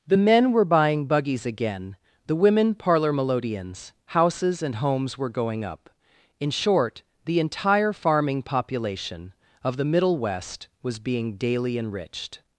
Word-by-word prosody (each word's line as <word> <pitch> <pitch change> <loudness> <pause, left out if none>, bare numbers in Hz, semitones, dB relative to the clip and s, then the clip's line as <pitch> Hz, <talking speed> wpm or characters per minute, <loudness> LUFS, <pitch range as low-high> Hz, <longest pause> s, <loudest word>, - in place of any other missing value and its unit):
The 195 - +5
men 225 +5 +6
were 225 -2 +5
buying 150 -4 +3
buggies 140 -5 0
again, 100 -5 -5 0.3
the 155 - -1
women 215 +4 +5
parlor 165 -6 +2
melodeons, 120 -9 -4
houses 175 0 +1
and 135 -7 -4
homes 130 -1 -2
were 135 -2 -4
going 115 -2 -4
up; 95 - -11 0.5
in 145 0 -2
short, 195 +5 +1 0.2
the 165 +1 0
entire 200 +6 +2
farming 150 -7 0
population 105 -9 -5 0.3
of 130 -1 -3
the 140 - -2
Middle 175 +3 +2
West 95 -8 -6
was 120 -3 -6
being 115 -2 -4
daily 120 +2 -2
enriched. 100 -7 -8
135 Hz, 145 wpm, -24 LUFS, 115-170 Hz, 0.5 s, men